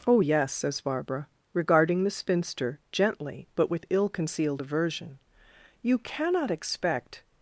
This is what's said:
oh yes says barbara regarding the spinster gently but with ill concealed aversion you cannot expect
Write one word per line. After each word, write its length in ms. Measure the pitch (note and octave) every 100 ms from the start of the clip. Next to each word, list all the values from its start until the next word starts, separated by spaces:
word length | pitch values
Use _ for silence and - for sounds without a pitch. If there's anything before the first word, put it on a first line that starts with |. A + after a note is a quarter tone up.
| -
oh 120 | A#3+
yes 360 | D3 D3+ C3+
says 260 | - D3 C#3
barbara 480 | C#3 C3 B2+ C3+ D3+ _ _
regarding 520 | F3 D#3+ D#3+ D#3+ F3+
the 60 | G3
spinster 720 | - - F3 E3+ - B2 D3 _
gently 580 | - G#3 - D3 - -
but 160 | - D#3+
with 140 | E3+ -
ill 180 | F#3+ G3+
concealed 540 | - D#3 - D3+ C#3
aversion 580 | C3+ D3+ E3 D#3 D#3+ C3+ _ _ _ - - _
you 160 | A#3 B3
cannot 540 | - - D#4+ F4+ C#4
expect 720 | E3 - - F3+ C3 _ - _ _